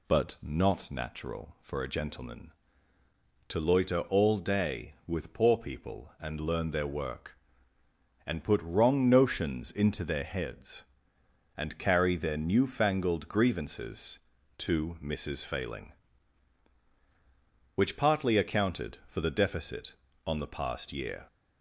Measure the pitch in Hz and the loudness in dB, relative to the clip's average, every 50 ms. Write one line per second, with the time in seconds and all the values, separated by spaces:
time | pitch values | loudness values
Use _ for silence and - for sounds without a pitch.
0 | _ _ 82 73 67 - - - - 73 73 80 95 98 95 - - - 67 64 | _ _ 2 2 2 0 -8 -12 -8 -4 0 4 4 4 2 0 -4 -8 -6 -6
1 | 60 58 _ - - 64 53 52 57 73 - _ _ - - 69 65 67 - 78 | -6 -6 _ -10 -10 -8 -8 -10 -12 -14 -20 _ _ -6 -4 -4 -4 -4 -4 -4
2 | 76 73 - - 64 60 57 - - - _ _ _ _ _ _ _ _ _ _ | -4 -4 -6 -10 -12 -12 -12 -14 -16 -20 _ _ _ _ _ _ _ _ _ _
3 | _ _ _ _ _ _ _ _ _ _ - 85 78 82 90 92 92 87 90 85 | _ _ _ _ _ _ _ _ _ _ -4 -2 2 4 4 4 4 2 -2 -2
4 | 85 - 95 98 104 107 110 101 85 101 98 101 90 76 65 57 55 71 - _ | -2 2 4 4 4 4 2 0 0 -2 0 0 0 -2 -4 -6 -10 -14 -18 _
5 | _ - 85 80 76 - _ - 113 117 117 113 - - 65 - - - 52 52 | _ -4 -4 -4 -4 -8 _ 4 4 4 4 4 0 -10 -10 -10 -10 -12 -12 -12
6 | 64 76 - _ 80 78 78 76 78 80 82 82 82 80 76 76 73 71 71 73 | -14 -20 -18 _ -8 -8 -6 -4 -2 0 0 0 0 -2 -2 -2 -2 -2 -4 -4
7 | 69 64 60 - _ - - _ _ _ _ _ _ _ _ _ _ _ _ _ | -6 -6 -8 -10 _ -20 -20 _ _ _ _ _ _ _ _ _ _ _ _ _
8 | _ _ _ _ _ 80 80 80 - - 104 98 80 85 85 101 113 127 139 139 | _ _ _ _ _ -6 -6 -4 2 2 2 2 2 0 4 4 6 6 6 4
9 | 131 123 123 131 135 127 - - 85 73 65 62 58 - - 101 104 104 101 - | 4 8 8 8 6 6 2 -2 -2 -4 -4 -6 -10 -8 0 2 2 2 4 2
10 | 90 78 80 71 69 - - 95 85 65 - - - - - - - _ _ _ | -4 -2 -2 -4 -4 -4 -4 -4 -4 -4 -8 -12 -14 -12 -12 -12 -14 _ _ _
11 | _ _ _ _ _ _ _ _ _ _ _ - 76 76 - - - 98 92 87 | _ _ _ _ _ _ _ _ _ _ _ -8 -8 -8 -8 -2 2 4 4 6
12 | 90 90 90 82 87 80 76 76 78 82 95 120 135 131 - - 110 101 95 95 | 6 4 2 0 0 -2 -2 -2 0 2 4 4 2 2 0 0 0 2 2 0
13 | 90 90 85 82 80 - - 104 117 127 107 87 76 73 - - 58 57 55 - | 0 0 0 -2 -4 -2 2 4 4 4 2 -2 -6 -6 -8 -8 -8 -10 -8 -8
14 | - - - - _ _ _ _ _ _ _ - - - 87 80 78 85 85 82 | -8 -8 -8 -10 _ _ _ _ _ _ _ -8 -2 0 0 0 0 -4 -8 -10
15 | 76 73 73 - - 78 69 67 - - - 67 64 58 55 52 50 - - _ | -6 -6 -4 -4 -4 -4 -4 -6 -6 -6 -6 -6 -6 -6 -10 -12 -14 -18 -20 _
16 | _ _ _ _ _ _ _ _ _ _ _ _ _ _ _ _ _ _ _ _ | _ _ _ _ _ _ _ _ _ _ _ _ _ _ _ _ _ _ _ _
17 | _ _ _ _ _ _ _ _ _ _ _ _ _ _ _ - 98 - - - | _ _ _ _ _ _ _ _ _ _ _ _ _ _ _ 0 0 0 0 0
18 | 139 151 156 - - 123 110 104 92 - - 104 101 95 82 - 64 55 - - | 2 2 2 2 2 4 4 4 2 2 0 0 0 0 -2 -4 -8 -8 -10 -16
19 | - - - - 80 80 71 - 101 92 - 85 - - 62 60 - - - _ | -20 -8 -6 -2 -2 0 2 2 0 0 0 -6 -6 -6 -6 -8 -10 -12 -16 _
20 | _ _ _ _ _ 82 80 76 73 - - - 71 62 60 - - - 71 69 | _ _ _ _ _ -4 -2 -2 -4 -6 -6 -4 -4 -4 -4 -6 -8 -8 -8 -6
21 | 64 55 50 50 - _ _ _ _ _ _ _ | -6 -6 -8 -10 -14 _ _ _ _ _ _ _